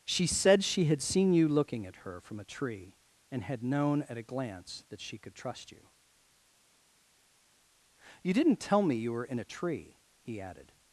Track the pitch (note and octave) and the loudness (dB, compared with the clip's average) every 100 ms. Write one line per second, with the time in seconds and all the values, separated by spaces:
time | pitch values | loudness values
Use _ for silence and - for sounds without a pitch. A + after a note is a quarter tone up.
0 | - - F3 - G3 G3+ G3 - D#3 D3+ | -4 0 2 4 6 6 4 2 2 2
1 | - F#3+ F#3+ E3+ D#3+ D3 C#3+ A#2+ F#2 - | 2 2 4 6 6 4 0 -4 -10 -12
2 | G2 F2+ - G#2+ G2+ - C3+ G2+ F2+ _ | -14 -14 -12 -12 -12 -6 -6 -6 -14 _
3 | _ _ _ C3 G2+ B2+ B2 C#3+ D3 D3 | _ _ _ -8 -6 -4 -2 0 2 0
4 | C#3 A#2 A2 B2+ B2 F#2 - - - G#2 | -2 -12 -8 -8 -8 -10 -14 -18 -16 -16
5 | - A2 F#2+ - - - - - _ _ | -14 -14 -16 -12 -12 -12 -16 -20 _ _
6 | _ _ _ _ _ _ _ _ _ _ | _ _ _ _ _ _ _ _ _ _
7 | _ _ _ _ _ _ _ _ _ _ | _ _ _ _ _ _ _ _ _ _
8 | - - F3+ G3 E4+ G3+ - G3+ F#3+ A#2 | -20 -6 0 4 4 2 2 2 4 0
9 | A#2 A#2 B2 B2 G#2 - F3 B2 D#2 _ | -2 -4 -4 -6 -6 -6 -6 -6 -10 _
10 | _ _ - G#2+ F#2+ E2 C#2 _ _ | _ _ -12 -10 -10 -14 -20 _ _